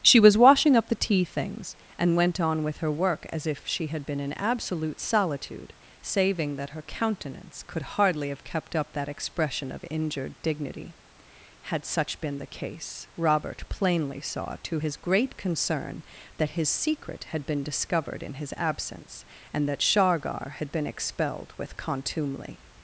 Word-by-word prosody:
She 240 - +11
was 210 -1 +11
washing 275 +4 +10
up 230 - +4
the 230 - +2
tea 205 -3 +3
things, 175 - -5 0.2
and 170 0 +4
went 175 +1 +3
on 160 -2 +1
with 150 0 -3
her 155 -2 -1
work 170 +1 0
as 160 -1 -5
if 150 -3 -2
she 165 - -1
had 155 -1 -5
been 140 0 -4
in 140 0 -4
absolute 185 -8 -2
solitude, 190 -11 -1 0.3
saving 185 -7 +1
that 140 +1 -7
her 155 +1 -9
countenance 195 -6 -5
could 160 - -6
hardly 155 -3 +2
have 140 0 -8
kept 160 +1 -6
up 150 -1 -1
that 145 -1 -3
expression 145 -2 -3
of - - -10
injured 155 -4 -3
dignity 150 -3 -4 0.7
had - - -3
such - - -1
been 140 -2 -4
the 140 - -9
case. 165 - -8
Robert 155 -2 0
plainly 165 -8 0
saw, - - -5
to 160 - -2
his 150 -1 -2
great 195 - +1
concern, 175 -5 -2 0.3
that 155 -1 0
his 160 -4 +1
secret 310 -1 -1
had 155 -4 -4
been 145 -2 -2
discovered 150 +2 -1
in 140 - -9
his 145 -1 -7
absence, - - -4 0.3
and 145 -1 0
that 145 - -3
Shargar 175 -7 +3
had 150 -2 -5
been 155 -3 -2
expelled - - -3
with - - -8
contumely. 140 +1 -4
155 Hz, 170 wpm, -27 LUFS, 145-180 Hz, 0.7 s, She